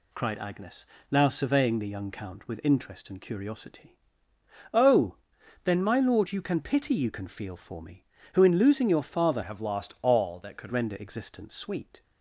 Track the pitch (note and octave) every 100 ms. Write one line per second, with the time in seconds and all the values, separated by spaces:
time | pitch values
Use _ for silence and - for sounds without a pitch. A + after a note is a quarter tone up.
0 | _ - A#2+ G#2+ G#2 G2+ F2+ - - -
1 | _ C#3+ C#3+ - C3 C#3 B2+ A2+ G#2 G2+
2 | G2+ - G2 F#2+ - A2 D3+ C3+ - F#2+
3 | - F#2 - G#2+ G2+ A2+ - - - _
4 | _ _ _ _ _ - - A3 C4+ A3+
5 | G2+ - _ _ - _ - F3 G3 B3
6 | B3+ A#3 F#3+ G3 F3+ E3+ - C#4+ - A3
7 | A#2+ - F#2 - G2 F2 - E2+ D#2+ F#2
8 | _ _ - F#3 F#3 F3 B3+ C#4+ A#3 D#3+
9 | C3+ E3+ E3+ B2 F#2+ G2+ G#2+ G2+ - -
10 | B2+ A#2+ F#2+ F2 G2 - A2+ B2 A2+ G2
11 | G#2 A#2 - - F#2+ - - F3+ - -
12 | _ _